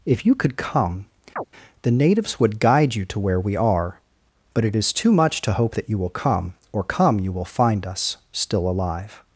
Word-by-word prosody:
If - - 0
you 245 - +7
could 130 - -2
come, 95 +1 -2 0.8
the - - +1
natives 170 - +2
would 110 -3 +1
guide 145 -5 +5
you 100 -4 -4
to 100 - -6
where 95 -2 0
we 100 +2 -3
are. 90 -6 0 0.5
"But 115 -1 +1
it 110 0 -1
is 105 -2 +2
too 230 +1 +3
much 160 -6 +3
to 110 - -1
hope 115 +2 -1
that - - -6
you 105 -2 -2
will 90 -1 -3
come, 90 0 -2 0.2
or - - -3
come 105 - +2
you 95 0 -4
will 90 -1 -6
find 110 -1 0
us 90 -2 -3
still 90 - -1
alive. 90 +2 -5
105 Hz, 205 wpm, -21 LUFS, 90-120 Hz, 0.8 s, you